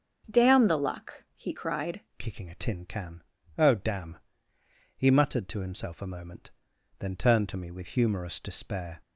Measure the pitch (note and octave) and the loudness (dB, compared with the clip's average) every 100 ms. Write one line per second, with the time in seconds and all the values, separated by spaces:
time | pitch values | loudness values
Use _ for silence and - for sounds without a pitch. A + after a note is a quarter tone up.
0 | _ _ - A#3+ B3 C4 G#3+ D3+ C#3 - | _ _ 2 4 6 6 6 4 0 -4
1 | - - _ _ F#3 D#3 E3 D3+ E3 E3+ | -12 -20 _ _ -8 -6 -6 -4 -4 -8
2 | _ _ - - E2+ E2+ - F2+ F2+ G#2+ | _ _ -6 -6 -12 -2 -2 -2 -6 -8
3 | F2 E2+ _ _ _ - D#3 A2 G#2+ G2 | -8 -12 _ _ _ 2 4 4 -2 -4
4 | E2 E2 _ _ _ _ _ _ _ _ | -8 -14 _ _ _ _ _ _ _ _
5 | C3 C3+ C#3+ A#2+ F#2+ G#2 F#2+ F#2 F2 - | 4 4 4 0 -2 -6 -2 -2 -2 -8
6 | G2 F2+ F2 F2+ - _ _ _ _ _ | -8 -8 -12 -14 -18 _ _ _ _ _
7 | G2 F#2+ B2+ A2+ G#2 F#2+ F2 F2+ F#2 - | -6 2 4 4 2 -4 -8 -10 -4 0
8 | A#2 F#2+ F2 - - - - G2+ E2+ E2 | 0 0 0 -2 2 0 0 -4 -6 -12
9 | _ | _